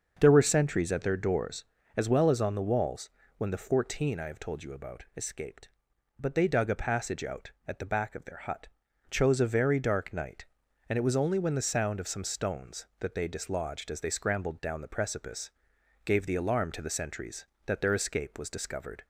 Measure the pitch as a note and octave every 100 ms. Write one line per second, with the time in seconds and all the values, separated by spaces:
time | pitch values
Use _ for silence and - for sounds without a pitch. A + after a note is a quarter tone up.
0 | _ - D3 C#3+ - D3+ D3 G2 E2+ F2
1 | G2 F#2+ G2 F2+ G1+ - - _ _ -
2 | A2 C3 E3 A#2+ G#2 G#2 G2 A#2+ D#2 B1+
3 | - _ _ _ G2+ F#2 - C3 A#2+ -
4 | D3 F#2 D#2 D#2 - D2 C#2 C#2 B1+ B1
5 | - - - - D2 - - _ _ _
6 | _ - C3+ D3+ F3 C3 A2 G#2 - A#2
7 | - F#2 C2 C2 - _ - F2+ F#2+ G#2+
8 | G#2+ - - E2+ - - - _ _ _
9 | _ - C3+ B2+ A#2+ A2+ C3+ C#3 A#2+ G2+
10 | - F2 C2+ - - _ _ _ _ A#2
11 | B2 C3 D3+ F#3+ E3+ C#3 - B2 G#2+ G#2
12 | F2+ G2 F#2+ - G#2 D2+ B1+ - - _
13 | F#2 - E2+ - - F#2 D#2+ D2 - D#2
14 | E2 - G#2 G2+ F2 D#2 E2 D#2+ D2 -
15 | G#2 F2 - - - _ _ _ _ _
16 | - G2+ F#2+ F2+ F2+ A#2+ E2+ - D#2 -
17 | D#2 - A#1 - - _ - G2+ G2 G2+
18 | - D#2+ C#2+ - D2 F2+ - C#2 C2+ -